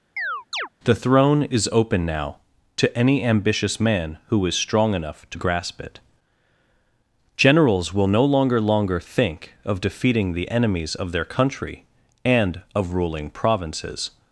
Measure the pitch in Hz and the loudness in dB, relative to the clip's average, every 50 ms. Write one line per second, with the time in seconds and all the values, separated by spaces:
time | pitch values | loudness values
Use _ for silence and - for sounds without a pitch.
0 | _ _ _ - 855 1077 1077 1077 1017 _ - - - - _ _ - 127 117 - | _ _ _ -8 -8 -6 -8 -8 -10 _ -10 -10 -10 -12 _ _ 0 0 0 0
1 | - 127 131 135 135 143 147 147 139 - 127 113 98 - - 113 110 - 110 90 | 2 2 4 4 6 4 2 2 0 0 -2 -2 -2 0 0 0 0 2 0 -2
2 | 85 82 80 76 71 73 - _ _ _ _ _ _ _ _ - - - - 120 | 0 -2 -4 -4 -6 -8 -10 _ _ _ _ _ _ _ _ -2 -2 0 0 2
3 | 120 131 139 135 - 120 113 104 95 107 104 - - 98 - - 107 113 107 90 | 2 2 2 2 2 2 2 2 2 0 0 0 -2 -4 -2 0 0 0 2 0
4 | 82 78 78 - _ _ 117 104 92 87 - - - - - 107 110 110 101 90 | -2 -6 -10 -14 _ _ 0 2 2 0 -2 -2 -4 0 2 2 2 2 0 -2
5 | 80 76 76 - - _ - 82 - 92 87 87 90 - - - - - _ - | -4 -6 -10 -14 -18 _ -12 -4 -2 -2 -2 -2 -4 -8 -12 -12 -16 -16 _ -20
6 | _ _ _ _ _ _ _ _ _ _ _ _ _ _ _ _ _ _ _ _ | _ _ _ _ _ _ _ _ _ _ _ _ _ _ _ _ _ _ _ _
7 | _ _ _ _ _ _ _ - - 135 147 165 160 123 101 90 85 80 95 101 | _ _ _ _ _ _ _ 2 4 6 6 6 6 4 4 2 -2 -2 0 0
8 | 98 95 101 113 135 143 139 139 135 131 123 117 107 104 107 107 104 92 92 85 | 2 4 4 4 4 4 2 2 2 2 0 0 2 2 2 2 2 0 -2 -4
9 | - - - - 123 92 80 - - - - _ _ 98 104 90 95 98 - - | -6 -4 0 0 0 0 -2 -8 -16 -20 -20 _ _ -4 -4 -2 -2 -4 -4 0
10 | - 127 120 113 101 92 85 85 85 - 117 120 120 110 95 85 80 76 - - | 0 2 2 2 0 0 -2 -4 -4 -2 0 0 0 0 0 -2 -4 -6 -6 -8
11 | 98 87 82 85 80 - - - 131 135 - - - 76 73 - _ _ _ _ | -6 -4 -4 -4 -4 -2 0 0 0 0 -2 -6 -10 -10 -12 -14 _ _ _ _
12 | _ _ _ _ _ 127 127 120 104 90 82 92 - _ _ 104 98 87 87 90 | _ _ _ _ _ 2 2 4 2 0 -2 -6 -14 _ _ -4 -4 -2 -2 -2
13 | 87 85 80 78 76 73 _ - - 110 113 101 87 78 76 - - - 95 - | -2 -2 -4 -6 -8 -10 _ -2 0 0 0 0 -2 -8 -10 -10 -10 -10 -10 -10
14 | - - _ _ _ _ | -10 -12 _ _ _ _